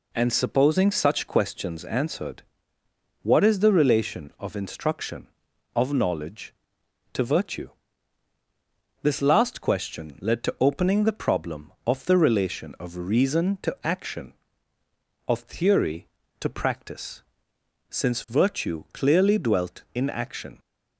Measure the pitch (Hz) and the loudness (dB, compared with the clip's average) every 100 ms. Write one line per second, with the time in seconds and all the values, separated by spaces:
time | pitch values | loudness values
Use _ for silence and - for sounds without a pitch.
0 | _ 117 120 - 120 135 143 160 196 - | _ -2 0 0 0 4 4 4 2 2
1 | 147 - - 113 101 - 92 82 - 117 | 0 0 0 2 2 -4 -6 -6 -4 -4
2 | 156 - 71 64 _ _ _ _ _ _ | -4 -6 -8 -8 _ _ _ _ _ _
3 | _ _ 104 135 208 202 214 190 139 113 | _ _ 2 4 4 4 4 4 4 4
4 | 107 - 73 _ 95 101 98 - 151 156 | 0 -8 -12 _ -8 -6 -6 -4 -4 -4
5 | - 71 - _ _ _ _ 120 131 143 | -8 -10 -14 _ _ _ _ -2 0 0
6 | 95 82 78 107 - _ _ _ _ _ | 0 -2 -6 -12 -18 _ _ _ _ _
7 | _ - 120 156 202 - 67 _ _ _ | _ -4 0 0 0 -8 -10 _ _ _
8 | _ _ _ _ _ _ _ _ _ _ | _ _ _ _ _ _ _ _ _ _
9 | 147 - 139 170 240 - - 98 - - | -2 0 4 4 2 -2 -2 -2 -2 -10
10 | 78 67 101 117 - - 135 143 180 208 | -12 -6 -2 0 -2 2 0 2 0 2
11 | 214 214 - 90 85 76 76 _ - 131 | 0 0 0 0 -2 -10 -12 _ -2 -2
12 | - 180 151 110 95 - 76 - 87 87 | 2 4 4 4 0 -4 -12 -12 -10 -8
13 | 90 117 131 156 180 196 - - 151 185 | 0 2 2 0 0 -2 -4 -4 -4 -4
14 | - - 73 _ _ _ _ _ _ _ | -6 -10 -12 _ _ _ _ _ _ _
15 | _ _ - 117 - - 185 185 87 82 | _ _ -4 -4 -4 -2 2 2 0 -4
16 | - _ _ _ 143 - 135 120 - - | -12 _ _ _ -6 -2 -4 -4 -10 -14
17 | - - _ _ _ _ _ _ _ - | -14 -16 _ _ _ _ _ _ _ -2
18 | 127 120 - 123 190 - 98 82 - - | -2 -2 -2 0 0 0 -6 -6 -8 -2
19 | 135 170 196 208 120 98 90 - _ 120 | 2 4 4 2 2 0 0 -8 _ -4
20 | 135 - 120 - - 60 _ _ _ | -4 -4 -8 -10 -14 -16 _ _ _